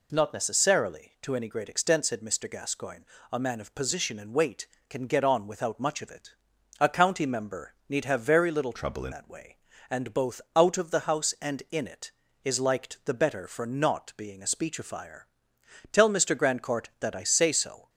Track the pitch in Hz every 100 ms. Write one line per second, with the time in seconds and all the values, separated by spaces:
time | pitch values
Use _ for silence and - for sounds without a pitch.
0 | _ 151 147 101 - - 190 185 104 78
1 | - _ - 127 113 113 101 - - 160
2 | - 113 110 - 110 101 95 - 95 80
3 | - - - 123 131 117 101 - 127 180
4 | - 107 104 127 156 95 - _ _ 131
5 | 123 147 135 123 101 107 123 107 139 -
6 | - - - _ _ _ _ - 147 170
7 | 185 185 143 120 104 92 71 _ _ 139
8 | 131 131 113 160 175 151 139 - 71 65
9 | 64 95 - - - _ _ - - 127
10 | 120 120 127 - - 165 180 175 165 160
11 | 170 156 - - 147 139 - 160 120 -
12 | - _ _ _ 135 127 131 131 - -
13 | - 120 156 101 90 - 117 135 151 104
14 | - - 104 95 98 - 165 - - 87
15 | 87 - - _ _ _ _ - - -
16 | 220 196 - 143 139 127 - 113 - _
17 | 113 101 92 - 165 - - - -